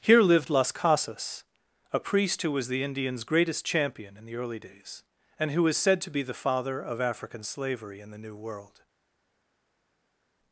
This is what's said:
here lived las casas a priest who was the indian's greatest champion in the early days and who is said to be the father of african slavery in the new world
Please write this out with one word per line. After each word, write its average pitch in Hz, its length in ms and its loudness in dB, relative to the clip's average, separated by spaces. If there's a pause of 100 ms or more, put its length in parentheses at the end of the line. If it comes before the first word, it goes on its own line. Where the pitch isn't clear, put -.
here 226 200 8
lived 170 260 4
las 135 220 4
casas - 720 0 (500)
a 139 60 0
priest 196 420 0
who 156 100 -2
was 135 160 -2
the 131 160 -2
indian's 131 400 -4
greatest 165 400 0
champion 123 540 -2
in 107 80 -18
the 113 100 -10
early 120 220 -6
days - 460 -16 (340)
and 156 140 -2
who 165 160 4
is 156 100 2
said 190 240 4
to - 80 -10
be 139 140 -2
the 123 100 -6
father 131 480 -2
of 117 180 -6
african 120 440 -4
slavery 110 580 -8
in 104 80 -16
the 104 80 -14
new 107 180 -12
world 104 460 -12 (1700)